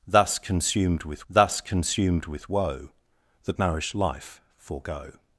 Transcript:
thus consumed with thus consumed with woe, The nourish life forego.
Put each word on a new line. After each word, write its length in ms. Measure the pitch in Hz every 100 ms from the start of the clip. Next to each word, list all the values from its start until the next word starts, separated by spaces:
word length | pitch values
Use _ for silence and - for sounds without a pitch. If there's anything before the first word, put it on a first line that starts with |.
| -
thus 320 | 104 98 -
consumed 640 | - 92 - 107 92 82
with 240 | 78 73 -
thus 320 | 98 101 -
consumed 640 | - 92 82 - 92 87 80
with 240 | 73 -
woe, 400 | 98 90 65 69 _ _ _ _ _
The 80 | - 95
nourish 360 | 95 80 -
life 480 | 101 92 69 - - _ _
forego. 640 | - 71 - 73 - - _